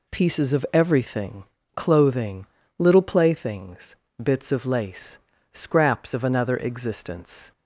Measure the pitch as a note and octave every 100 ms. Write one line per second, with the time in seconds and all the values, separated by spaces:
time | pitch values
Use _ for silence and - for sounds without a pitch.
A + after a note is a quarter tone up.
0 | _ - F3 - C#3 C#3 - E3 E3 D3
1 | A#2 A2 G2 G2+ - _ _ - - D#3
2 | C#3+ B2 G#2+ F#2+ G2 _ _ - F3 F#3
3 | F#3 F#3 E3 D#3+ A#2 G2+ F#2 F2+ - -
4 | _ - A#2+ C3+ - C3 B2+ B2 G2+ -
5 | - - _ _ _ - - D#3+ D3 B2
6 | - B2+ B2+ B2+ B2 B2+ B2 A#2+ A#2+ G#2
7 | - F2 F2 - - _